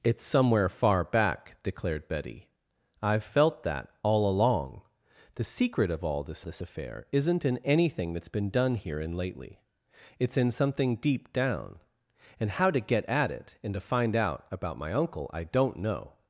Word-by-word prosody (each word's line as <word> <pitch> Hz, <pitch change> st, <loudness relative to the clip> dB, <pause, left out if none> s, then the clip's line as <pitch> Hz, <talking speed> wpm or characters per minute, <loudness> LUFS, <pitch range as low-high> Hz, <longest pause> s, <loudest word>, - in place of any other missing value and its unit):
"It's 115 Hz, 0 st, +2 dB
somewhere 125 Hz, -, +5 dB
far 100 Hz, -2 st, +3 dB
back," -, -, 0 dB
declared 75 Hz, -2 st, -4 dB
Betty. -, -, -7 dB, 0.5 s
"I've 105 Hz, +1 st, +2 dB
felt 150 Hz, +6 st, +3 dB
that -, -, -4 dB
all 105 Hz, -1 st, +4 dB
along. 100 Hz, -, +2 dB, 0.5 s
The -, -, -2 dB
secret 120 Hz, -, +1 dB
of 80 Hz, +1 st, -4 dB
all 75 Hz, -3 st, -2 dB
this -, -, -9 dB
this -, -, -10 dB
affair -, -, -10 dB
isn't 165 Hz, +5 st, +2 dB
in 125 Hz, -3 st, +2 dB
anything 140 Hz, -, +2 dB
that's 85 Hz, 0 st, -8 dB
been 100 Hz, +2 st, -2 dB
done 125 Hz, +4 st, +2 dB
here 85 Hz, -8 st, -6 dB
and 80 Hz, +2 st, -5 dB
lately 90 Hz, +1 st, -7 dB, 0.6 s
it's 125 Hz, +1 st, 0 dB
in 125 Hz, -1 st, +4 dB
something 135 Hz, 0 st, +1 dB
deep 135 Hz, +2 st, -1 dB
down. 130 Hz, 0 st, -1 dB, 0.6 s
And 110 Hz, -2 st, -1 dB
how 185 Hz, +1 st, +4 dB
to 135 Hz, -, +1 dB
get 105 Hz, -, +1 dB
at -, -, +2 dB
it, -, -, -12 dB
and 105 Hz, -2 st, -5 dB
to 100 Hz, -, -4 dB
find 115 Hz, +2 st, +1 dB
out 110 Hz, -2 st, 0 dB
about -, -, -6 dB
my -, -, -6 dB
uncle, -, -, -2 dB
I 85 Hz, +1 st, -5 dB
don't 130 Hz, +9 st, +2 dB
know." 105 Hz, +4 st, -5 dB
110 Hz, 175 wpm, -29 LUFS, 95-130 Hz, 0.6 s, somewhere